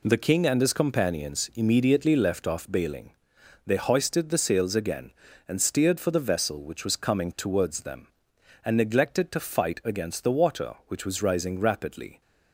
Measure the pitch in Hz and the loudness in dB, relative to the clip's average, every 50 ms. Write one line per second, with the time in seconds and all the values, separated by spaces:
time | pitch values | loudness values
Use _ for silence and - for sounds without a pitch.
0 | - - 120 - - - 156 170 175 147 127 123 131 127 - - 156 143 117 127 | 4 2 2 2 4 2 2 4 4 2 2 2 2 0 2 0 -2 0 2 0
1 | 98 90 87 76 73 73 73 - - - _ 117 110 110 117 123 123 131 139 139 | 0 0 0 -2 -6 -6 -6 -6 -8 -8 _ 0 2 4 4 4 4 4 2 4
2 | - 156 156 139 104 87 85 - - 90 82 82 - - 98 95 85 78 71 62 | 4 2 2 4 2 0 0 -2 -4 -4 -4 -4 -6 -4 -2 -2 -2 -2 -6 -10
3 | 55 - _ _ _ _ _ _ - - - _ _ - 98 95 - - 120 139 | -14 -18 _ _ _ _ _ _ -20 -20 -20 _ _ -2 -2 0 2 2 2 2
4 | 135 - - 175 160 156 165 160 - - 101 92 90 92 101 110 107 101 78 67 | 2 0 -2 -2 -2 0 -2 -2 0 2 2 2 2 2 0 -2 -2 -2 -4 -4
5 | 64 57 _ _ - - - - _ - 95 98 - - - 143 151 170 180 170 | -8 -16 _ _ -20 -20 -20 -20 _ -10 -4 -2 -2 0 2 2 2 2 2 0
6 | - 175 160 165 139 110 87 80 - - 76 73 71 76 82 - - 101 - - | -2 0 0 0 0 0 0 0 0 -4 -6 -8 -10 -10 -10 -8 -4 -4 -4 -2
7 | - - 107 95 87 87 - - - 101 95 98 92 82 - - - 73 67 64 | 0 -2 0 0 -2 -4 -6 -6 -6 0 2 2 0 0 -2 -8 -10 -10 -12 -12
8 | - _ _ _ _ _ _ _ _ - - _ _ 117 113 113 113 110 110 127 | -16 _ _ _ _ _ _ _ _ -20 -20 _ _ 0 2 2 2 4 4 2
9 | 147 - _ - 180 - - 165 - - - - 87 82 85 - _ 117 104 101 | 2 4 _ -2 -2 0 -4 -8 -8 -2 0 0 0 0 -2 -4 _ -4 -4 -4
10 | 85 85 - - - 123 127 143 170 160 - - - 58 - - _ _ 98 - | -6 -6 -8 -2 -2 0 2 4 2 2 2 -4 -8 -8 -8 -16 _ _ -10 -6
11 | - 98 92 95 104 98 90 90 85 90 92 92 101 113 101 - - 76 - - | -6 -6 -4 0 2 2 2 2 -2 -4 -4 0 0 0 0 0 -6 -10 -8 -10
12 | 62 - - _ _ _ _ _ _ _ | -14 -14 -14 _ _ _ _ _ _ _